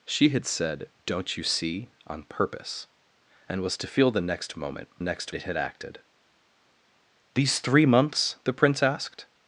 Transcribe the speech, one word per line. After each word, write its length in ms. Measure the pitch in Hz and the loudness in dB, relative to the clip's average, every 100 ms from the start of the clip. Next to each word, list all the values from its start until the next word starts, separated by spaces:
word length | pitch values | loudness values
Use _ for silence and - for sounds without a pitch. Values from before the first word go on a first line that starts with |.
She 240 | - - 151 | -8 2 4
had 160 | 131 | 4
said 440 | - - 82 71 - _ | -4 -4 -4 -4 -10 _
"Don't 320 | - 87 92 - | -6 -4 -4 -6
you 60 | |
see?" 460 | 80 - 82 90 120 _ - | -4 -4 -4 -6 -10 _ -14
on 160 | 78 | -14
purpose, 640 | - - - - - - - _ _ _ _ _ - | -12 -2 -2 -2 -12 -14 -16 _ _ _ _ _ -8
and 140 | 92 | -4
was 160 | 92 - | -4 -6
to 100 | - | -4
feel 240 | - 131 | 2 2
the 100 | 104 | 2
next 360 | 90 85 - - | -2 -6 -8 -8
moment 320 | 71 67 - _ | -8 -10 -14 _
next 360 | 87 85 - | -6 -6 -8
it 100 | 78 | -8
had 120 | - 82 | -4 -4
acted. 440 | 67 - - - _ _ _ _ _ _ _ _ _ _ _ _ _ | -4 -8 -16 -16 _ _ _ _ _ _ _ _ _ _ _ _ _
"These 260 | 120 139 - | 0 2 0
three 260 | - 143 151 | 4 6 8
months'?" 500 | 123 147 - - - | 6 6 0 -4 -2
the 100 | - | -4
Prince 280 | 127 147 139 | 2 2 4
asked. 440 | 135 151 - - - _ | 0 0 -10 -14 -20 _